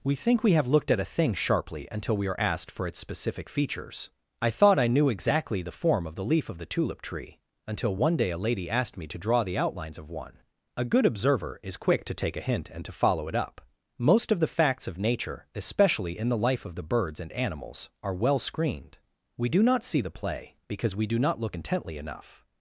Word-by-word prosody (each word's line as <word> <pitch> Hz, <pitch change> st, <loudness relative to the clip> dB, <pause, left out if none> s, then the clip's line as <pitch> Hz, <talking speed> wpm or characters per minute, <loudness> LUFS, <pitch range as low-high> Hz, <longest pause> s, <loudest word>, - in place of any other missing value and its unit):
We 140 Hz, +1 st, +1 dB
think 235 Hz, -, +2 dB
we 215 Hz, -5 st, +6 dB
have 150 Hz, -5 st, +4 dB
looked 150 Hz, +3 st, +3 dB
at -, -, +4 dB
a -, -, -4 dB
thing 155 Hz, -11 st, +1 dB
sharply 75 Hz, -, -1 dB
until 105 Hz, 0 st, -1 dB
we 100 Hz, -1 st, -1 dB
are 95 Hz, -, -3 dB
asked -, -, +1 dB
for -, -, -5 dB
its -, -, -5 dB
specific -, -, 0 dB
features. 145 Hz, -1 st, -3 dB, 0.3 s
I 115 Hz, -, +3 dB
thought 200 Hz, -, +6 dB
I 125 Hz, -, +4 dB
knew 140 Hz, +4 st, +4 dB
exactly 115 Hz, -2 st, 0 dB
the 85 Hz, -1 st, -10 dB
form 150 Hz, -, +2 dB
of 80 Hz, -, -11 dB
the 95 Hz, -, -5 dB
leaf 155 Hz, +2 st, +1 dB
of -, -, -8 dB
the 85 Hz, -, -9 dB
tulip -, -, -2 dB
tree, -, -, -8 dB, 0.3 s
until 110 Hz, -1 st, -1 dB
one 155 Hz, -, +2 dB
day 95 Hz, -, +1 dB
a 85 Hz, -, -3 dB
lady 95 Hz, -3 st, -2 dB
asked 120 Hz, -2 st, 0 dB
me 80 Hz, -5 st, -9 dB
to 75 Hz, -, -8 dB
draw 115 Hz, +6 st, +2 dB
the 90 Hz, -2 st, -4 dB
outlines 80 Hz, 0 st, -3 dB
of 75 Hz, 0 st, -14 dB
one. 80 Hz, -2 st, -10 dB, 0.4 s
A 120 Hz, -, 0 dB
good 255 Hz, -, +4 dB
observer 120 Hz, +1 st, +1 dB
is -, -, -4 dB
quick -, -, +1 dB
to -, -, -4 dB
take -, -, -2 dB
a -, -, -7 dB
hint -, -, -1 dB
and -, -, -11 dB
to -, -, -9 dB
follow -, -, +1 dB
it -, -, -5 dB
up. -, -, -3 dB, 0.4 s
Most 225 Hz, -, +4 dB
of 195 Hz, -, +3 dB
the 160 Hz, -, +3 dB
facts 140 Hz, -6 st, +2 dB
of 90 Hz, -, -7 dB
nature, 115 Hz, +4 st, -2 dB
especially 100 Hz, -, +2 dB
in 115 Hz, +3 st, -1 dB
the 120 Hz, -, +1 dB
life 125 Hz, +3 st, +1 dB
of 85 Hz, -, -10 dB
the -, -, -7 dB
birds 80 Hz, -4 st, -1 dB
and 80 Hz, -2 st, -9 dB
animals, 105 Hz, -, -5 dB
are 95 Hz, -2 st, -3 dB
well 130 Hz, +7 st, +2 dB
screened. 155 Hz, -, -2 dB, 0.4 s
We 120 Hz, 0 st, -1 dB
do 185 Hz, +6 st, +4 dB
not 245 Hz, 0 st, +4 dB
see 165 Hz, -, +4 dB
the 95 Hz, -7 st, -3 dB
play, -, -, -7 dB
because 105 Hz, -1 st, -2 dB
we 110 Hz, 0 st, -1 dB
do 115 Hz, +1 st, 0 dB
not 125 Hz, -4 st, +1 dB
look 105 Hz, -6 st, -4 dB
intently 80 Hz, -1 st, -4 dB
enough. 75 Hz, +1 st, -12 dB
115 Hz, 235 wpm, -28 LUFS, 95-145 Hz, 0.4 s, we